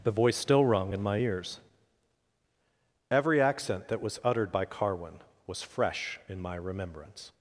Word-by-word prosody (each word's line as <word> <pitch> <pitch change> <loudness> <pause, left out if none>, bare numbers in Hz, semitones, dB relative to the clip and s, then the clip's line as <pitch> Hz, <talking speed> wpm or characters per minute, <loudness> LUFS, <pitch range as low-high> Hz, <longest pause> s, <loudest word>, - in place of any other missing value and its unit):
The 115 - +2
voice 115 +2 +4
still 140 0 +5
rung 100 -5 +2
in 95 0 -4
my 100 0 0
ears. 95 -7 -2 1.5
Every 145 +3 +5
accent 135 -7 0
that 115 - -3
was 110 -1 -5
uttered 115 -6 +1
by 95 -1 +1
Carwin 90 -6 -4 0.3
was - - -7
fresh - - -3
in 95 -1 -10
my 90 0 -7
remembrance. 90 -3 -10
100 Hz, 155 wpm, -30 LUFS, 95-120 Hz, 1.5 s, still